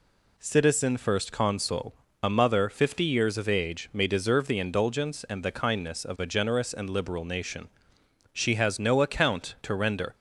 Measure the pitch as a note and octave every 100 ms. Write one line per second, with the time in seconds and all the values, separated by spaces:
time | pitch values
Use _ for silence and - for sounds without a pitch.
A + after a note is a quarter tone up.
0 | _ _ _ _ - D#3 D3 C#3+ C3 B2
1 | - G2 - - G#2+ G2+ - F2 - -
2 | _ _ G2 G#2+ A#2+ G#2+ G2+ - C#3 -
3 | E3+ B2 A2 G#2 G#2+ G2+ E2 E2+ - G#2
4 | F#2+ G2 G2 C3 C3+ A2 F#2 G2+ A2+ B2
5 | D3 D3 - G2+ F#2 - A#2+ G#2+ E2 E2
6 | - F#2 F2 G#2 G#2+ A#2+ A#2+ - G2 F#2+
7 | F#2 F2 E2+ F2+ F2 E2+ E2+ _ _ _
8 | _ _ _ - - A2 A2 G2 G#2+ C3
9 | C#3+ - D3+ F#2 - - - G2 G#2+ G2+
10 | F2 -